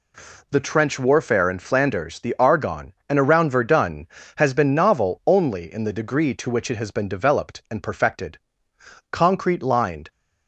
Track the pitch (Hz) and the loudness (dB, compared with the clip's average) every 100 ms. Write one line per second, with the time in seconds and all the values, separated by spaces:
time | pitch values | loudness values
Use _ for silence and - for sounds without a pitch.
0 | _ - - - _ 139 - 160 151 - | _ -20 -20 -20 _ -2 0 0 0 0
1 | 127 151 - 104 90 92 - 131 139 101 | 2 2 4 2 2 -2 -2 0 0 -2
2 | 78 - 117 - 127 165 104 76 69 _ | -8 -10 -8 2 4 4 -2 -8 -14 _
3 | _ 143 139 165 160 123 113 156 98 73 | _ 0 4 4 4 0 2 2 2 -6
4 | 76 - - - 147 131 143 143 196 170 | -14 -20 -20 0 0 2 2 2 2 2
5 | 95 - - 196 156 95 85 107 107 101 | 0 0 2 2 2 -4 -8 -6 -4 -6
6 | 110 135 156 113 131 120 - 110 107 110 | -4 -2 -2 -2 -4 -4 -4 -6 -6 -6
7 | 101 98 127 123 - - _ 110 - 95 | -6 -2 0 0 -4 -16 _ -10 -8 -2
8 | 117 - 85 - _ _ _ _ - - | -2 -2 -12 -12 _ _ _ _ -20 -20
9 | _ - 170 190 180 180 131 120 107 78 | _ 0 2 2 -2 -2 0 0 0 -6
10 | 78 _ _ _ | -16 _ _ _